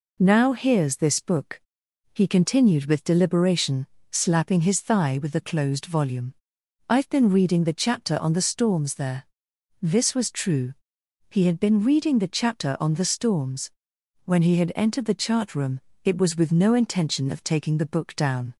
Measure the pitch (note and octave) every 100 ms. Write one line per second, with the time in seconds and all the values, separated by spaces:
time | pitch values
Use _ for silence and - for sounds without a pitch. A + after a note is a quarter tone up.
0 | _ _ F#3+ G#3+ B3+ B3 C4 A3+ D3 -
1 | D#3 - - E3 - - _ _ _ _
2 | _ - F#3+ F#3 F3 C4+ A#3+ D3+ C#3 D3+
3 | - E3+ F3+ F3 F3+ E3+ - C3+ C3+ -
4 | _ - - E3 D#3+ F3+ E3 G3 - G#3+
5 | D3 C3+ C#3+ D#3+ - D#3+ C#3 C#3 - E3
6 | C#3 B2+ B2 - _ _ _ _ - B3
7 | - C#4+ A3+ F#3+ F#3 F3 E3 D#3+ A#3 A#3+
8 | - D3+ D#3+ E3 - - A#3 F3 C#3+ -
9 | C3+ C3 - _ _ _ _ _ E3+ G3+
10 | B3+ C4 A3+ - G3+ C#3+ B2+ - _ _
11 | _ _ _ G3+ F3 E3+ G#3 G#3+ A3 D4+
12 | D#4+ B3+ F#3 - A#3 - C#3 C3+ D#3 D#3
13 | F#3 - A#3+ F3+ C3 C3 - _ _ _
14 | _ _ - F3+ E3+ F3 E3+ - A3 A#3+
15 | A3+ F#3+ - A3+ G#3 D3 C3+ C3 _ _
16 | G3 F3+ F3+ E3 D#3 E3 G3+ A#3+ A3+ F#3
17 | D#3 - C3+ D3+ - D#3 D#3 D#3 D3+ E3
18 | D3 - D3 B2+ B2